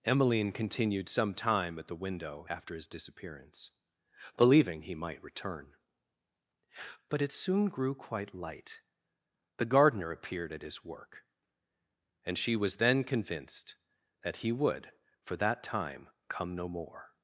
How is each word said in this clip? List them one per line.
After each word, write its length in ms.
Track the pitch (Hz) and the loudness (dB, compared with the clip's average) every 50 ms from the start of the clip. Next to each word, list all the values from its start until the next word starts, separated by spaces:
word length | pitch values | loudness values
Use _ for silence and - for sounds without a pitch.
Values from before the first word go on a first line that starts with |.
| _ | _
Emmeline 480 | 110 127 139 135 123 117 110 104 101 | 4 4 6 6 6 4 4 2 0
continued 560 | 95 - 110 101 - - 113 107 101 98 92 | 0 -2 -2 -2 0 2 2 2 2 0 -2
some 280 | - - 120 110 104 92 | 0 0 0 0 0 -2
time 420 | - - 117 110 98 90 87 85 | -2 0 2 2 2 2 -2 -6
at 100 | 82 78 | -8 -8
the 140 | - 90 80 | -8 -8 -6
window 460 | 92 95 95 85 82 76 73 76 82 82 | -4 -4 -4 -4 -6 -8 -10 -10 -8 -8
after 240 | 82 85 - - 87 | -8 -8 -8 -10 -10
his 140 | 82 80 | -10 -10
disappearance, 840 | - - 82 - - - - - 87 78 69 65 - - - - - _ _ _ _ _ _ _ _ _ - - - _ | -10 -10 -12 -12 -12 -14 -12 -12 -12 -12 -14 -16 -16 -14 -14 -14 -14 _ _ _ _ _ _ _ _ _ -20 -20 -18 _
believing 460 | - 120 123 139 156 135 95 80 78 73 | 6 8 10 10 8 8 6 -2 -8 -8
he 120 | 92 87 | -8 -6
might 260 | 78 82 82 73 71 | -4 -4 -6 -6 -8
return. 520 | - 73 _ - - 98 87 76 69 71 _ _ _ _ _ _ _ _ _ _ _ _ _ _ _ _ _ _ _ _ - - - - - _ _ _ | -14 -10 _ -6 -6 -6 -6 -8 -10 -16 _ _ _ _ _ _ _ _ _ _ _ _ _ _ _ _ _ _ _ _ -16 -16 -14 -14 -16 _ _ _
But 120 | 156 143 | -2 0
it 120 | 143 139 | 0 -2
soon 380 | - - - - 185 202 208 202 | -2 -4 0 2 4 4 4 2
grew 260 | - 135 131 131 135 | 2 0 0 0 0
quite 400 | 131 - - 120 101 101 - - | -4 -8 -6 -4 -4 -4 -6 -8
light: 480 | 92 87 80 76 69 _ - - - _ _ _ _ _ _ _ _ _ _ _ _ _ _ _ | -8 -8 -8 -8 -10 _ -16 -16 -16 _ _ _ _ _ _ _ _ _ _ _ _ _ _ _
the 160 | - - 117 | -4 -2 4
gardener 400 | 127 135 147 151 131 101 85 82 | 8 8 8 8 6 2 -4 -4
appeared 400 | 82 - - - 95 87 85 78 | -6 -8 -8 -6 -6 -4 -4 -6
at 140 | 78 76 76 | -8 -8 -8
his 180 | 78 76 - _ | -8 -10 -8 _
work; 400 | 85 78 - - _ - - _ _ _ _ _ _ _ _ _ _ _ _ _ _ _ _ _ _ _ _ _ | -12 -12 -12 -14 _ -20 -20 _ _ _ _ _ _ _ _ _ _ _ _ _ _ _ _ _ _ _ _ _
and 100 | 87 90 | -4 -4
she 180 | - - 123 117 | -2 0 0 0
was 220 | 107 101 98 - | 2 0 -2 0
then 280 | - 113 120 127 135 131 | 2 4 4 4 4 2
convinced 680 | - 135 117 98 - 87 78 - - - - - - - _ _ _ _ _ _ _ _ _ | 0 -2 -2 -2 -2 -6 -6 -6 -10 -14 -12 -12 -12 -16 _ _ _ _ _ _ _ _ _
that 240 | - 87 - - - | -6 -6 -6 -2 -2
he 80 | 113 | -2
would 380 | 117 131 147 117 69 69 65 - _ _ _ _ _ _ | 0 2 2 0 0 -2 -8 -16 _ _ _ _ _ _
for 120 | _ - 90 | _ -6 -2
that 260 | 87 104 107 120 - | 2 2 2 2 0
time 460 | - - - 107 87 73 67 64 67 - _ _ _ | -4 -4 -2 -2 -2 -4 -6 -12 -16 -20 _ _ _
come 300 | _ - - 92 87 90 | _ -6 -6 -4 -4 -4
no 100 | 87 87 | -4 -4
more. 460 | 90 87 85 80 - - - - - _ _ | -4 -4 -6 -8 -8 -12 -18 -20 -20 _ _